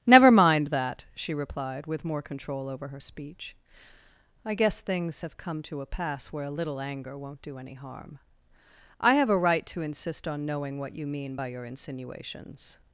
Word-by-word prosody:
"Never 255 Hz, +1 st, +13 dB
mind 165 Hz, -8 st, +8 dB
that," 130 Hz, -4 st, -3 dB
she 160 Hz, -, -5 dB
replied, 140 Hz, -1 st, -6 dB
with 155 Hz, -1 st, -6 dB
more 150 Hz, -2 st, -3 dB
control 135 Hz, -1 st, -7 dB
over 135 Hz, +1 st, -8 dB
her 140 Hz, 0 st, -12 dB
speech. 145 Hz, +3 st, -11 dB, 0.9 s
"I 215 Hz, -1 st, -2 dB
guess 215 Hz, -1 st, +3 dB
things 175 Hz, -6 st, -4 dB
have 165 Hz, -, -10 dB
come 155 Hz, -3 st, -7 dB
to 145 Hz, -2 st, -8 dB
a 135 Hz, -, -11 dB
pass 150 Hz, -7 st, -5 dB
where 150 Hz, -2 st, -7 dB
a 140 Hz, -, -6 dB
little 150 Hz, -3 st, -4 dB
anger 135 Hz, 0 st, -8 dB
won't 140 Hz, 0 st, -12 dB
do 140 Hz, -3 st, -11 dB
any 130 Hz, +1 st, -13 dB
harm. 140 Hz, +3 st, -15 dB, 0.8 s
I 245 Hz, +3 st, +7 dB
have 280 Hz, -5 st, +4 dB
a 200 Hz, -, +5 dB
right 170 Hz, -2 st, +3 dB
to 170 Hz, -, -6 dB
insist 155 Hz, +2 st, -5 dB
on 145 Hz, -1 st, -4 dB
knowing 145 Hz, -1 st, -4 dB
what 140 Hz, -1 st, -8 dB
you 150 Hz, -2 st, -7 dB
mean 140 Hz, -2 st, -6 dB
by 135 Hz, 0 st, -5 dB
your 125 Hz, 0 st, -9 dB
insinuations." 130 Hz, +1 st, -10 dB
145 Hz, 190 wpm, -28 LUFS, 135-165 Hz, 0.9 s, Never